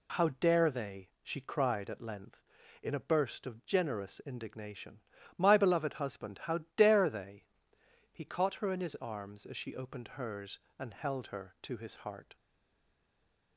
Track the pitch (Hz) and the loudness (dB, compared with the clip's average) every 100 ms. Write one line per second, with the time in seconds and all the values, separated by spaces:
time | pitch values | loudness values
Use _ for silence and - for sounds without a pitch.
0 | _ - 165 131 170 170 165 127 104 98 | _ 2 2 4 4 6 4 2 -6 -8
1 | 92 _ - 135 - - 131 107 101 110 | -14 _ -8 -8 -4 0 2 2 -4 -8
2 | 113 104 98 - _ _ - - 127 135 | -8 -8 -12 -20 _ _ -20 -8 -4 -4
3 | - 160 135 - 131 113 - 185 165 110 | 2 2 2 -4 -10 -12 0 2 2 -2
4 | 98 - 147 123 110 110 104 104 - - | -4 -10 -8 -8 -8 -8 -10 -10 -14 -16
5 | _ - - - 185 208 190 175 151 - | _ -20 -18 2 6 8 8 4 0 -4
6 | 139 - 127 - - 165 160 - 214 214 | -6 -6 -10 -10 -4 -4 -4 6 8 8
7 | 175 107 98 104 _ _ _ _ _ _ | 4 0 -8 -16 _ _ _ _ _ _
8 | _ - 151 - 190 - 202 185 175 - | _ -14 -10 -2 -2 0 -4 -2 -4 -4
9 | 120 104 101 104 - - - 131 127 139 | -6 -6 -8 -12 -10 -8 -8 -8 -8 -8
10 | 117 - 120 104 101 - _ - 127 95 | -10 -6 -6 -6 -8 -12 _ -10 -10 -4
11 | 147 135 117 101 92 _ - 113 110 - | -4 -4 -6 -8 -10 _ -8 -8 -8 -8
12 | - 101 - - _ _ _ _ _ _ | -10 -10 -16 -20 _ _ _ _ _ _
13 | _ _ _ _ _ | _ _ _ _ _